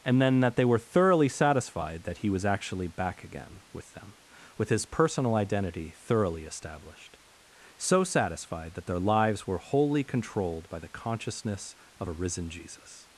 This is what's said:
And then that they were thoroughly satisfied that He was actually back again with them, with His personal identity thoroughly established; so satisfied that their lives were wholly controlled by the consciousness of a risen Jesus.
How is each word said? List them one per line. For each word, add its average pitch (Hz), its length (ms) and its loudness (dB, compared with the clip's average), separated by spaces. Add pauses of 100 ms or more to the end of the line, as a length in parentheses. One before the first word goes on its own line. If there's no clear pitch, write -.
And 127 180 4
then 131 180 6
that 123 160 4
they 131 100 4
were 120 140 4
thoroughly 175 500 4
satisfied 87 720 0
that 87 160 -6
He 107 100 0
was 95 160 0
actually 95 420 -2
back 90 360 -6
again - 380 -16 (100)
with - 220 -16
them, - 240 -18 (400)
with 110 120 -2
His 110 160 0
personal 139 500 0
identity 95 540 -2
thoroughly 87 540 0
established; 78 760 -16 (600)
so 185 260 2
satisfied 85 720 -2
that - 140 -10
their 90 120 0
lives 107 460 4
were 90 140 -2
wholly 147 440 2
controlled 92 680 -4
by 85 100 -8
the 78 100 -14
consciousness - 840 -8 (240)
of 95 100 -6
a 85 60 -6
risen 87 360 -4
Jesus. - 580 -16 (100)